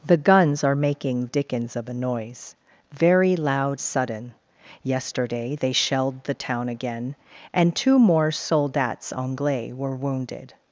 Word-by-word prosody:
The 175 +3 +5
guns 155 -3 +5
are 140 0 +3
making 140 -3 -1
dickens 125 -2 -4
of 120 -1 -6
a 125 - -8
noise, 120 -2 -6 0.4
very 180 +5 +4
loud 140 -3 -1
sudden. 120 -3 -3 0.5
Yesterday 130 0 -3
they 130 -1 -1
shelled 130 0 +1
the 140 - -3
town 125 -2 -4
again, 120 +2 -6 0.4
and 170 -1 +3
two 265 0 +4
more 165 -9 +5
soldats 145 -5 -1
anglais 130 -1 -3
were 135 0 -5
wounded. 130 -2 -6
135 Hz, 135 wpm, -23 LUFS, 125-145 Hz, 0.5 s, The